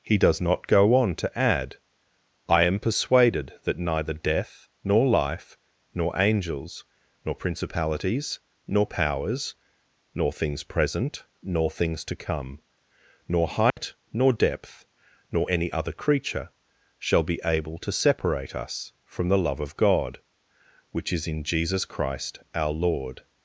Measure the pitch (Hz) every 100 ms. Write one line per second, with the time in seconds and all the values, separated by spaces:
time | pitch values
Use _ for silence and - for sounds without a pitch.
0 | - 107 92 80 85 87 - 101 104 127
1 | 110 82 - - 127 78 65 - _ _
2 | _ _ _ _ - 85 85 98 113 -
3 | - 127 123 85 71 - - 78 87 80
4 | 78 78 78 80 107 - _ _ 101 104
5 | 135 90 69 80 - - _ _ _ 87
6 | 85 - 101 107 85 71 82 - - _
7 | _ _ 80 73 90 85 85 90 80 78
8 | 92 127 - - _ _ - 101 104 -
9 | 76 69 80 131 - - _ _ _ _
10 | _ - 76 - 76 71 - 85 76 87
11 | 135 - - _ - 85 80 - 82 80
12 | - 87 - 78 65 69 _ _ _ _
13 | _ _ - 85 82 - 113 - - -
14 | _ 110 131 117 87 69 - - _ _
15 | _ _ _ 85 80 87 85 80 78 -
16 | - 147 - - 67 _ _ _ _ _
17 | - 92 80 85 82 80 78 82 - -
18 | 147 135 87 71 65 67 60 - - _
19 | _ - 90 98 80 69 71 - 104 87
20 | 65 - _ _ _ _ _ _ _ -
21 | - 87 82 78 76 82 82 95 - -
22 | 69 69 - - _ - 78 78 87 76
23 | 65 64 _ _